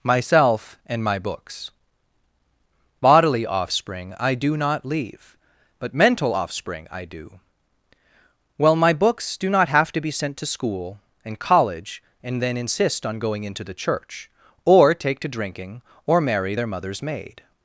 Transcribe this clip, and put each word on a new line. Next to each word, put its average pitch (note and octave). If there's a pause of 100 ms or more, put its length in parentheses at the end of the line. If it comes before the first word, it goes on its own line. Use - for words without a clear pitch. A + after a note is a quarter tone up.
Myself B2 (100)
and A#2
My G2+
Books - (1300)
Bodily C#3+
offspring F#2
I C3
do C#3
not D3
leave, C3 (400)
but -
mental D#3
offspring F2
I F#2
do. E2 (1160)
Well, D#3
my E3
books G3+
do F#3+
not F#3+
have D3
to D#3+
be D3+
sent C#3+
to D3
school G2 (240)
and A2
college G#2 (220)
and B2
then B2
insist B2
on A2
going G#2+
into G2+
the F#2+
Church - (340)
or E3+
take C3+
to -
drinking G#2+ (260)
or E3+
marry G#2
their A#2
mother's F#2+
maid. C#3 (240)